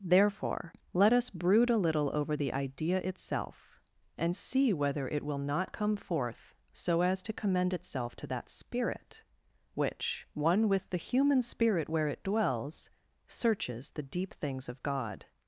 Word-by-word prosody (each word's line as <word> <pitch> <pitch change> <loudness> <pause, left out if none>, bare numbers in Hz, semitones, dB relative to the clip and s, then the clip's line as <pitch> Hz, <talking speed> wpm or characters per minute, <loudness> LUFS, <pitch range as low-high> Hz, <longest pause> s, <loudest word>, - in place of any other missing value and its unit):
Therefore 185 -2 +3 0.2
let 200 +5 +6
us 245 0 +4
brood 195 +7 +4
a 235 - +4
little 155 -7 +1
over 150 0 0
the 145 -3 -1
idea 140 +6 -1
itself, 185 0 -4 0.4
and 170 +2 0
see 260 +2 +3
whether 145 -3 -1
it 150 +2 -2
will 145 -1 -3
not 145 +6 -1
come 210 0 0
forth 140 - -4 0.2
so 170 -1 +1
as 185 +1 +2
to 220 - -2
commend 185 -3 +1
itself 135 -9 -3
to - - -8
that - - -5
spirit, - - -3 0.5
which, - - -2
one 170 +9 +3
with 195 -2 +1
the 180 - -1
human 265 - +3
spirit 230 -8 +2
where 155 -1 +1
it 145 - -5
dwells, 160 - 0 0.4
searches 140 - 0
the 150 - -6
deep 180 +7 -4
things 135 -3 -5
of 125 +1 -9
God. 135 -7 -3
175 Hz, 160 wpm, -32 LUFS, 145-200 Hz, 0.5 s, let